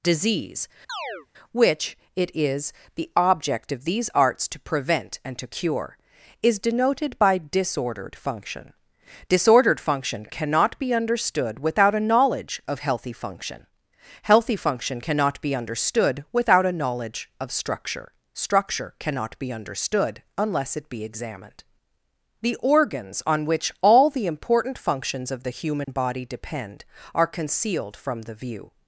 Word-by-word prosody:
Disease, 175 +6 +1 0.9
which 230 -10 +3 0.2
it 180 -1 0
is 145 -2 -1 0.2
the 165 - -5
object 175 -10 +2
of 135 0 -6
these 220 +8 -1
arts - - +3
to - - -9
prevent - - -2
and - - -9
to - - -7
cure, - - -4 0.5
is 230 -3 +4
denoted 255 +6 0
by 195 -3 +6
disordered 145 - -3
function: - - -8 0.6
disordered 220 +8 +7
function 135 -7 -2
cannot 155 +5 +1
be 255 -3 -2
understood 230 - -1
without 200 +7 +4
a 215 - +1
knowledge 230 +5 +2
of - - -4
healthy - - -3
function; - - -9 0.6
healthy 220 +1 +5
function 130 -6 -2
cannot 140 +1 0
be 145 -2 -2
understood 120 +3 0
without 220 -7 +5
a 185 - +1
knowledge 125 -8 -5
of - - -7
structure; - - -4 0.2
structure 195 0 0
cannot 130 -7 -5
be 130 -2 -6
understood 110 - -2
unless 200 -10 -1
it 150 - -8
be 115 -4 -8
examined. 110 -3 -10 0.8
The 235 +1 -1
organs 255 - +2
on 155 -1 +2
which 160 +1 0
all 245 +9 +9
the 265 -7 -3
important 235 - 0
functions 130 -2 -3
of 130 -2 -6
the 125 - -4
human 145 0 -4
body 130 -1 -3
depend, 125 -3 -9 0.3
are 165 0 +4
concealed 165 - -2
from 115 -3 -6
the 110 0 -11
view. 115 -2 -10
155 Hz, 135 wpm, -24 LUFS, 125-215 Hz, 0.9 s, all